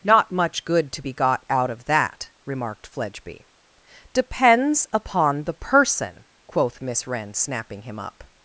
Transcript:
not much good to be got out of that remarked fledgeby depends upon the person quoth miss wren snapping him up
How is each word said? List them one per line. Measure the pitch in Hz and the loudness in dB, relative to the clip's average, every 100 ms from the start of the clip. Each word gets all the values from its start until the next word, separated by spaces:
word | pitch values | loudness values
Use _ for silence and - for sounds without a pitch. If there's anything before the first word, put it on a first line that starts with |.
not | 196 220 - | 6 4 4
much | 180 170 - | -2 -2 -2
good | - 170 143 | 0 0 0
to | - | -8
be | 135 | -10
got | 127 131 127 - | 0 0 0 0
out | 131 127 | 0 0
of | 117 | -4
that | 120 151 123 - - _ | 0 2 2 -6 -18 _
remarked | - 131 117 107 - | -10 -6 -6 -8 -12
fledgeby | - 107 - - - _ _ _ _ _ - - | -8 -8 -8 -16 -18 _ _ _ _ _ -20 -2
depends | 254 254 - 247 233 277 302 - | -2 -2 2 4 6 4 0 -2
upon | 220 - 185 151 143 | -4 -2 2 2 0
the | 151 | -6
person | 156 - 269 277 - 101 85 - _ - | -8 2 2 4 -2 -6 -10 -20 _ -6
quoth | 170 123 - | -2 -2 -2
miss | 131 120 - | -6 -6 -6
wren | 120 104 | -8 -6
snapping | 104 - 123 113 101 | -8 -6 -6 -8 -14
him | 113 107 | -12 -12
up | 98 _ - _ | -12 _ -20 _